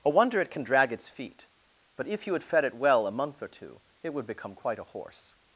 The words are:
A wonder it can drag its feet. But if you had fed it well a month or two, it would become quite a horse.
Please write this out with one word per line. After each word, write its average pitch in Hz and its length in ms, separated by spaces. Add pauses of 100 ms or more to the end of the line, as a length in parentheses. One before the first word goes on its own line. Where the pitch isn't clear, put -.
A 143 60
wonder 214 320
it 160 80
can - 140
drag 131 280
its - 180
feet. - 380 (480)
But - 120
if - 180
you 196 80
had 160 100
fed 156 220
it 123 80
well 120 320
a 98 60
month 139 320
or 101 40
two, - 340 (200)
it 160 140
would 131 100
become 104 300
quite 113 240
a 98 40
horse. - 520 (200)